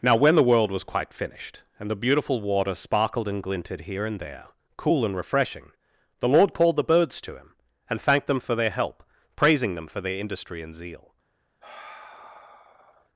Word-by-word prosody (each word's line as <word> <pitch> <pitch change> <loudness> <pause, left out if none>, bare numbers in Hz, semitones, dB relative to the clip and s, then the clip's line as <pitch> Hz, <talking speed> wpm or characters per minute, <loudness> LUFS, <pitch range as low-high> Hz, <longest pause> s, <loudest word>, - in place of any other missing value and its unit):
Now 125 -2 +6
when 150 +8 +6
the 135 -6 +6
world 115 -4 +4
was 95 - -4
quite - - -5
finished - - -9 0.2
and 105 - -8
the 110 - -1
beautiful 130 +3 +1
water 100 -1 0
sparkled 110 +4 -1
and 100 0 -4
glinted 95 -2 -6
here 100 +1 -6
and 110 -1 -5
there, 70 -6 -12 0.3
cool - - +1
and 100 -3 -3
refreshing, 90 - -2 0.5
the 125 - 0
Lord 165 +8 +6
called 170 0 +3
the - - +1
birds 170 0 +2
to - - -11
Him - - -22 0.3
and - - -4
thanked 140 0 +3
them 140 -2 0
for 120 -1 -3
their 115 -1 +1
help, - - -4 0.3
praising 145 - +3
them 80 -1 -10
for - - -8
their 95 0 -4
industry 95 -5 -8
and 80 0 -13
zeal. 85 +1 -15
110 Hz, 180 wpm, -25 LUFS, 95-130 Hz, 0.5 s, Now